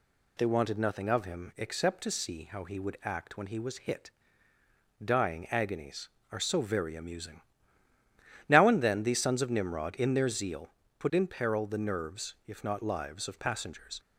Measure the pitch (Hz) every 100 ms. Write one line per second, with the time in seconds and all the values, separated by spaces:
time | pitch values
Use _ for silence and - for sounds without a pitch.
0 | _ _ _ - 117 117 110 104 110 101
1 | 101 120 92 87 92 - 110 - 175 185
2 | 226 - - 82 78 101 87 98 98 -
3 | 107 85 - - 98 110 123 - - -
4 | - _ _ _ _ _ _ _ _ _
5 | 107 123 101 80 - 117 107 87 71 -
6 | - _ _ 104 - 180 107 107 82 80
7 | 85 85 82 78 _ _ _ _ _ _
8 | _ _ - - - 147 208 214 117 101
9 | 110 120 131 123 127 113 92 82 80 -
10 | 127 131 131 107 98 76 82 _ _ _
11 | 143 175 185 - 117 107 107 107 104 92
12 | 80 98 - - - 107 107 104 110 90
13 | 73 87 - - 127 110 90 78 - -
14 | _